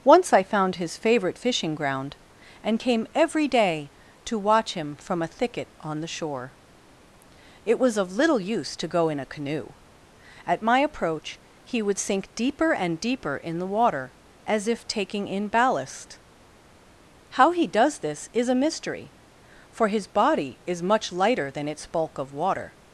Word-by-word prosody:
Once 320 +7 +9
I - - +9
found 190 -2 +1
his 170 -3 -5
favorite 225 -6 +2
fishing 220 -11 0
ground, 140 -2 -4 0.5
and 215 +1 +1
came 230 -2 0
every 310 0 +3
day 170 - +2 0.3
to 230 - -3
watch 220 +2 +3
him 150 -5 -7
from 175 +4 -4
a 165 - -2
thicket 240 +8 -5
on 155 -1 -7
the 165 - -7
shore. 140 -6 -7 1.1
It 465 0 +3
was 245 -5 +3
of 190 -2 -1
little 290 +1 +4
use 210 +4 -4
to 175 - -4
go 165 -1 +2
in 145 -2 -4
a 130 - -8
canoe. 145 0 -7 0.7
At 175 +4 0
my 240 +4 +5
approach 180 - -2 0.2
he 240 -3 -3
would 200 -2 -1
sink 195 -3 -2
deeper 290 +7 +1
and 175 - 0
deeper 225 - -3
in 165 0 -7
the 180 +1 -4
water, 200 - +1 0.3
as 215 +1 0
if 235 -1 -2
taking 200 -1 -3
in 200 +2 -4
ballast. 240 +4 +1 1.2
How 265 +5 +7
he 340 -3 +1
does 235 +8 +3
this 150 -1 -7
is 240 +2 0
a 255 - +3
mystery; 320 - -2 0.6
for 225 -3 +1
his 215 -2 -2
body 205 - +2
is 175 0 -4
much 210 +2 +2
lighter 180 - +1
than 150 +1 -6
its 150 - -8
bulk 160 -3 -3
of 140 -1 -7
water. 175 +5 -3
200 Hz, 170 wpm, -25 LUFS, 160-240 Hz, 1.2 s, Once